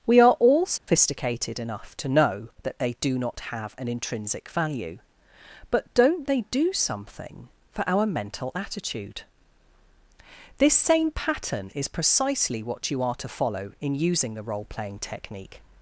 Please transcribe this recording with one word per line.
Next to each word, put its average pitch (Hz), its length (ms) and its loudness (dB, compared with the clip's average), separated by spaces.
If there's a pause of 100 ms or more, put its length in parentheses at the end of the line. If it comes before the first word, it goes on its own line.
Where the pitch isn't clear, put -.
We 240 120 8
are 240 200 10
all 285 260 6
sophisticated - 920 -2
enough 113 380 -8
to - 120 -4
know 117 380 4 (160)
that - 160 -6
they 123 220 -2
do 127 180 0
not 123 200 -4 (120)
have 110 260 -8
an 127 100 -6
intrinsic 113 640 -6
value, 131 480 -4 (720)
but - 240 0
don't 285 320 4
they 269 240 0
do 330 240 0
something - 760 -8 (240)
for - 140 -4
our 196 180 2
mental 127 500 -4
attitude? 117 680 -8 (1400)
This 294 160 6
same 320 360 2
pattern 110 640 -4
is 139 140 -4
precisely 170 760 -2
what 120 280 -6
you 131 120 -2
are 123 140 -2
to - 120 -10
follow 101 520 -4
in 143 140 -2
using 151 400 -2
the 110 80 -10
role 104 240 -6
playing 101 340 -10
technique. - 640 -12 (200)